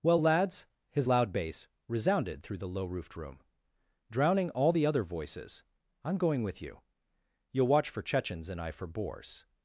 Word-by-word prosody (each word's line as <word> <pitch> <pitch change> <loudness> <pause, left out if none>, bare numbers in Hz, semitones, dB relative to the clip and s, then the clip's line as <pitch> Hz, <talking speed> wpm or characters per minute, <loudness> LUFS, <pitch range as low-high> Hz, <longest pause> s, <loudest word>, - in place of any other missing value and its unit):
'Well, 170 +1 +7
lads,' 175 +4 +4 0.2
his 140 -4 +1
loud 125 -5 +4
bass 80 -6 -2 0.2
resounded 115 -2 +1
through - - -8
the 95 - -7
low 95 +1 -4
roofed 90 -1 -8
room 70 -4 -11 0.7
drowning 170 - +3
all 140 +6 +4
the 165 -3 +3
other 150 -4 +3
voices, 85 -5 -4 0.4
'I'm 185 +6 -1
going 160 -9 +2
with 100 -4 -5
you. - - -12 0.7
You'll 130 -1 +4
watch 145 +3 +5
for - - -6
Chechens 85 +1 -1
and 90 -2 -6
I 80 -1 -5
for 95 - -9
boars!' 80 - -7
125 Hz, 175 wpm, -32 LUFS, -, 0.7 s, Well